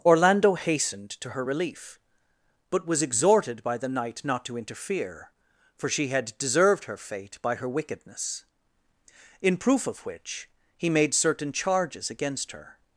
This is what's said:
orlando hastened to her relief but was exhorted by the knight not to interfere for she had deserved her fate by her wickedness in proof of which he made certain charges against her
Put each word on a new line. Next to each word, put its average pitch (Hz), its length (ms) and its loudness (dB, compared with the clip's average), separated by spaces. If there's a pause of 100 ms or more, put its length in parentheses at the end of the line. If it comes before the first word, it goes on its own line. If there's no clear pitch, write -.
orlando 185 500 6
hastened 135 560 -4 (120)
to 127 100 -10
her 131 120 -4
relief 139 580 -6 (680)
but 180 160 0
was 160 160 0
exhorted 139 600 4
by 120 140 -2
the 127 100 -6
knight 120 360 -4
not 131 220 -2
to 120 120 -8
interfere 110 760 -8 (440)
for 143 140 -4
she 147 180 -2
had 123 300 -2
deserved 165 460 4
her 101 140 -10
fate 101 440 -12
by 120 140 0
her 127 120 -8
wickedness - 800 -8 (960)
in 185 160 2
proof 247 300 2
of - 180 -8
which - 440 -12 (260)
he 170 140 -2
made 151 240 4
certain 151 380 0
charges 185 580 -2
against 139 420 -6
her - 260 -18 (180)